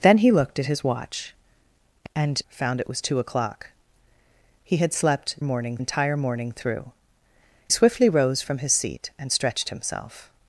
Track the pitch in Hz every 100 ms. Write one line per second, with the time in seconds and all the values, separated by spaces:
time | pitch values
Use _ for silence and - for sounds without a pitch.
0 | 190 214 247 196 131 - 131 147 135 123
1 | - - - _ _ _ _ _ _ _
2 | - 156 147 139 - - 127 123 - 127
3 | - 131 120 127 110 - - _ _ _
4 | _ _ _ _ _ _ _ 165 170 -
5 | 160 139 - - 143 123 120 120 123 -
6 | 143 147 131 120 120 - 127 110 123 _
7 | _ _ _ _ _ _ - - 233 -
8 | 240 156 131 135 - 139 139 - 110 65
9 | - - 135 - 131 - - - - 101
10 | 113 - - _